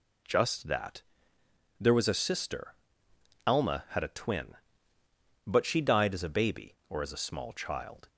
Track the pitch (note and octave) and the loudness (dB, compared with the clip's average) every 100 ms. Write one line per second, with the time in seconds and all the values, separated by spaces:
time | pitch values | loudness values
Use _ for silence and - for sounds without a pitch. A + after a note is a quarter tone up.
0 | _ _ - F#2 A#2+ - - C2 - - | _ _ -2 2 2 -2 -4 -4 -4 -14
1 | _ _ _ _ _ _ _ _ G#2 A#2+ | _ _ _ _ _ _ _ _ 4 6
2 | A2 G2 - F#3 - - - _ _ _ | 4 0 -2 -4 -4 -8 -10 _ _ _
3 | _ _ _ _ - C3+ A2+ C#2+ - F#2+ | _ _ _ _ 2 2 2 -2 -4 -4
4 | D2+ - - F#2 G#1 - _ _ _ _ | -4 -6 -4 -4 -6 -16 _ _ _ _
5 | _ _ _ _ - A#2 - E3 C#3 G#2+ | _ _ _ _ 0 2 2 0 4 4
6 | G#2 F#2+ - F2 A2 C2 G#1+ _ _ E2 | 4 0 -2 0 0 -2 -12 _ _ -6
7 | C#2 C#2+ - D2 B1 - - C#2 B1 - | -6 -6 -8 -8 -8 -10 -6 -6 -6 -16
8 | - | -20